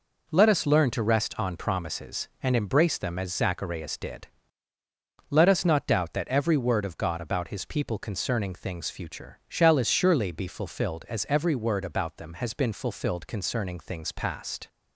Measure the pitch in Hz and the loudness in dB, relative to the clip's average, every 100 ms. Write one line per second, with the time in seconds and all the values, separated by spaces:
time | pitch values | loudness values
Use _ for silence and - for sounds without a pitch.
0 | _ _ _ 156 214 196 147 151 139 120 | _ _ _ 4 6 6 4 4 4 2
1 | 107 110 - - 95 87 - 92 82 - | 2 2 2 -4 -4 -2 -2 -2 -2 -8
2 | 64 - - _ 131 123 101 135 170 - | -8 -10 -10 _ 0 0 2 2 2 0
3 | 92 87 92 - 107 90 90 82 78 - | -4 -4 -4 0 0 0 -4 -4 -6 -8
4 | 76 62 - _ _ _ _ _ _ _ | -8 -10 -16 _ _ _ _ _ _ _
5 | _ _ _ 147 175 185 175 147 - 104 | _ _ _ 4 6 6 4 2 4 0
6 | 85 98 87 139 143 151 123 113 95 - | 2 -4 0 0 2 2 4 2 0 -2
7 | 95 82 82 92 87 101 - 147 139 110 | -2 -2 -2 -2 -2 -8 -4 -4 -2 -4
8 | - 95 - 120 101 90 - 87 - - | -4 -6 -2 0 -2 -4 -6 -6 -8 -8
9 | 85 - - - _ - 165 151 117 - | -10 -10 -16 -18 _ 4 6 6 2 2
10 | 185 151 98 82 90 - 95 - 107 82 | 4 4 0 -2 -6 -4 -8 -2 -2 -2
11 | - 113 - 147 165 135 110 101 90 95 | -6 -8 0 0 2 0 0 0 0 -2
12 | 82 - 80 82 120 - 123 104 123 - | -2 -6 -12 -6 -6 -2 -2 0 -6 -2
13 | 117 90 - 110 - 113 95 90 - 85 | -4 -4 -4 -6 -4 -4 -4 -6 -8 -8
14 | 80 - 104 76 - - - _ _ | -6 -4 -4 -6 -10 -12 -14 _ _